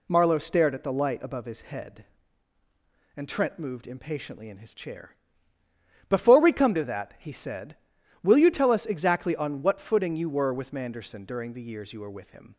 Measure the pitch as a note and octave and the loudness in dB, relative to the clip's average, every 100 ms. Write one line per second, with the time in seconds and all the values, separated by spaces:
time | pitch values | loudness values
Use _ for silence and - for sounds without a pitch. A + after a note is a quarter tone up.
0 | _ F3 E3+ D#3+ - F3 D#3 C3 C#3 C3 | _ 4 4 2 0 2 2 0 -6 -2
1 | C#3+ B2 B2 B2+ A#2 A2+ - C#3 - - | -2 -4 -8 -10 -10 -14 -12 -12 -12 -18
2 | - _ _ _ _ _ _ _ _ _ | -20 _ _ _ _ _ _ _ _ _
3 | _ - C#3+ - - - D3 B2 - B2+ | _ -14 -10 -4 -4 -4 -8 -8 -12 -14
4 | D3+ D3 - F2 A2 G2 G#2+ - C#3+ F#2+ | -8 -10 -10 -16 -16 -16 -18 -16 -14 -14
5 | F2+ _ _ _ _ _ _ _ _ _ | -16 _ _ _ _ _ _ _ _ _
6 | _ F#3+ - C4+ E4 - C4+ E3 B2 G#2 | _ 4 8 8 8 4 2 2 -2 -6
7 | G2+ - D3+ B2+ C#3 G2+ A#2 - _ _ | -8 -12 -14 -12 -8 -10 -10 -18 _ _
8 | _ _ F3 C4+ E4 - C4 A3 - E3+ | _ _ 4 6 6 4 2 2 -2 -2
9 | F3 F3 F3+ D#3+ D3+ C#3 D#3+ - - G#3+ | 0 0 -2 -2 -4 0 -2 -2 -2 0
10 | F3+ D#3+ E3 C#3 C3+ B2+ C3 C#3 B2 A#2 | 0 -4 -4 0 -2 -2 -6 -8 -8 -10
11 | G#2+ G#2+ F#2+ B2 A#2 A#2+ A#2 G#2+ G2+ A2+ | -12 -14 -10 -8 -8 -10 -10 -10 -10 -12
12 | G#2 G2 - - - | -12 -12 -16 -20 -20